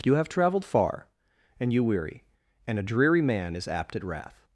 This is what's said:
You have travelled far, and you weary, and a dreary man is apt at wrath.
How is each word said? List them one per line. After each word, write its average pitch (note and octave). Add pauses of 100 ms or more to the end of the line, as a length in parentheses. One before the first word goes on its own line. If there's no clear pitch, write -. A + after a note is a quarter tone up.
You C3
have D#3
travelled F3+
far, - (520)
and B2
you A#2+
weary, G2+ (420)
and A2
a G2
dreary C3+
man G2
is F2
apt E2+
at F2+
wrath. E2 (140)